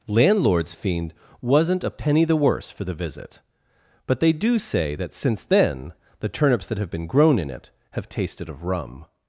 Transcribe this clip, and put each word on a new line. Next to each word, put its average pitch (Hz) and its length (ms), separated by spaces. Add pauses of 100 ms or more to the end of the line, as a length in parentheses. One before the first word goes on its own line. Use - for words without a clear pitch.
Landlord's 110 640
fiend 85 400 (280)
wasn't 160 420
a 110 80
penny 156 340
the 160 100
worse 135 360
for - 120
the 90 100
visit, 78 460 (680)
but - 120
they 165 140
do 214 260
say 78 360
that 87 200
since 117 300
then 85 500 (260)
the 107 80
turnips 127 380
that 98 120
have 101 120
been 82 180
grown 143 300
in 76 120
it 60 200 (220)
have - 180
tasted 87 400
of 76 140
rum. 78 420 (220)